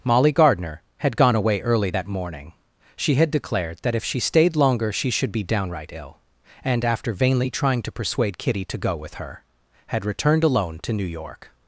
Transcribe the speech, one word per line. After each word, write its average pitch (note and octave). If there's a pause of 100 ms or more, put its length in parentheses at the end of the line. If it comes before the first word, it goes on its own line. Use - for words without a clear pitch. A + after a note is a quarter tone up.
Molly B2+
Gardner F2+ (160)
had B2+
gone B2+
away G#2+
early A2
that F2+
morning. F2 (420)
She -
had D3+
declared F#2
that A#2
if A2+
she -
stayed E3
longer B2
she -
should A#2
be G#2
downright F2+
ill, C#2+ (440)
and, B2
after A#2
vainly B2+
trying B2+
to -
persuade G#2+
Kitty G#2
to -
go F2+
with D2+
her, C#2 (440)
had G#2+
returned D3+
alone F#2+
to A#2
New G2+
York. D#2+ (180)